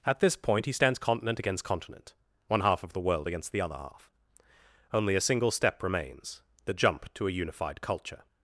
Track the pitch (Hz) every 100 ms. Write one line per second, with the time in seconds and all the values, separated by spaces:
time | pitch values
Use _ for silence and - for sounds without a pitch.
0 | - 135 190 - - 107 139 127 135 127
1 | - 117 113 117 - 95 - 90 - -
2 | - _ _ _ _ 107 101 90 87 95
3 | 90 82 76 85 - 101 87 69 69 -
4 | - _ _ _ _ _ - _ _ 110
5 | 104 98 - 127 117 - 117 - 95 92
6 | 69 60 - - _ _ - 90 - 76
7 | - - 98 90 82 - 78 - - 95
8 | - 85 _ _